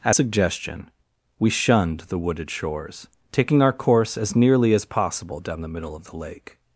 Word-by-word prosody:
At - - +4
suggestion 105 - 0 0.5
we 110 - +3
shunned 90 -10 +2
the 95 - -4
wooded 85 -3 -5
shores, 75 +1 -8 0.2
taking 140 +2 +3
our 135 -1 +5
course 115 -3 +1
as 110 -1 -4
nearly 120 -2 +5
as 105 - +2
possible - - -4
down 80 -1 -9
the 80 - -10
middle 80 -2 -10
of 80 - -17
the - - -16
lake. - - -14
105 Hz, 180 wpm, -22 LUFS, 80-120 Hz, 0.5 s, our